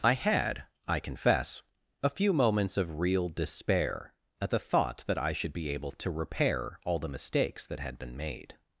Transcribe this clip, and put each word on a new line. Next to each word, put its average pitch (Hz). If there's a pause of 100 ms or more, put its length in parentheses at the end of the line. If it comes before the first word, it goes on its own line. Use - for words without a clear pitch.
I 117
had, 131 (240)
I 82
confess, - (400)
a 143
few 196
moments 107
of 82
real 90
despair, 80 (260)
at 98
the 117
thought 98
that 90
I 76
should 80
be 80
able 71
to -
repair 78
all 90
the 78
mistakes -
that 76
had -
been -
made. 73 (240)